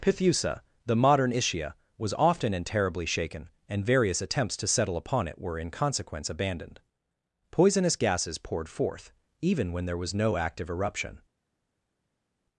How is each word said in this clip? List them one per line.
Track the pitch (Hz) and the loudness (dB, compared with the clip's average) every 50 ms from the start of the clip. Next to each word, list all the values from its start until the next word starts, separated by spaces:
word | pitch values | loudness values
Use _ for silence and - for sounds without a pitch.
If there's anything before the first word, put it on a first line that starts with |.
Pithecusa, | - 196 196 - 185 180 151 - - 85 64 - _ _ _ _ _ | 2 2 2 4 2 2 4 4 0 -2 -4 -4 _ _ _ _ _
the | 117 113 | 0 2
modern | 117 127 135 147 135 131 123 | 6 6 6 6 6 4 2
Ischia, | 117 123 113 - - 82 76 69 - _ _ _ _ | 2 0 0 0 -2 -4 -6 -6 -10 _ _ _ _
was | - 113 101 - | -6 -4 -4 0
often | - 147 170 175 - - 113 95 | 2 2 2 2 2 0 -2 0
and | 87 85 | -2 -4
terribly | - - 107 98 92 82 90 85 | -2 0 2 2 2 0 -2 -4
shaken, | 82 - - 85 80 - 85 80 - _ _ _ | -2 -2 -2 -2 -4 -6 -12 -14 -14 _ _ _
and | - 104 101 98 | -4 -4 -2 2
various | 113 127 135 117 95 87 - | 4 4 4 4 2 2 -2
attempts | 98 - - 147 123 92 - | -4 -2 -2 -2 -2 -2 -4
to | - - | -4 -2
settle | 95 - - 110 95 87 | 0 2 2 2 0 0
upon | 82 - - 139 123 95 | -4 -2 -2 -2 0 0
it | 80 - | -2 -6
were | - 95 90 82 82 | -8 -6 -6 -4 -4
in | 82 85 | -6 -6
consequence | - - 147 143 131 - 85 - - 78 76 - | -2 -2 -2 0 0 -4 -8 -8 -10 -8 -8 -8
abandoned. | 82 80 98 95 92 80 - - - - _ _ _ _ _ _ _ _ _ _ _ _ _ _ | -4 -2 -2 -2 -2 -6 -8 -14 -18 -20 _ _ _ _ _ _ _ _ _ _ _ _ _ _
Poisonous | - - 180 202 196 202 185 170 147 | 2 4 4 6 6 4 2 2 2
gases | - 120 104 90 85 - 87 78 | 2 2 2 2 0 -2 -6 -8
poured | - - - 104 85 80 - | -10 -8 -6 -6 -6 -6 -6
forth, | - - 135 92 - - - - _ _ _ _ _ _ | -4 -4 -4 -4 -4 -8 -16 -20 _ _ _ _ _ _
even | - 180 202 151 101 87 | -2 0 0 0 0 -2
when | 85 87 90 | -2 -2 -2
there | 87 87 | -2 -4
was | 87 90 82 90 | -4 -4 -4 0
no | 101 107 113 92 | 0 0 2 2
active | 85 82 78 - - 90 82 | 0 -2 -2 -4 -6 -8 -6
eruption. | 87 87 98 104 - - - - - - _ _ _ _ _ _ _ _ _ _ _ _ _ _ _ _ _ _ _ _ _ _ _ _ _ _ _ | -4 -2 -4 -4 -4 -6 -8 -8 -10 -16 _ _ _ _ _ _ _ _ _ _ _ _ _ _ _ _ _ _ _ _ _ _ _ _ _ _ _